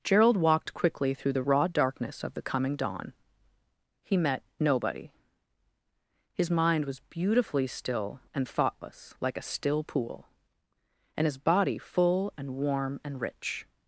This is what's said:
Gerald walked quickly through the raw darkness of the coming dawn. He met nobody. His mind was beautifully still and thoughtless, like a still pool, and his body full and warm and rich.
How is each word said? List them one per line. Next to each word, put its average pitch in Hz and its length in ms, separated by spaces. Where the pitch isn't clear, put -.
Gerald 220 340
walked 160 360
quickly 139 400
through 135 200
the 131 100
raw 139 260
darkness 131 560
of 135 100
the - 80
coming 135 340
dawn. 107 380
He - 160
met 151 260
nobody. 123 540
His 175 160
mind 165 360
was 135 160
beautifully 185 680
still 117 540
and 131 140
thoughtless, - 720
like 131 180
a 90 40
still 147 420
pool, - 440
and 160 80
his 139 120
body 170 400
full 180 600
and 135 180
warm 139 480
and 139 180
rich. - 460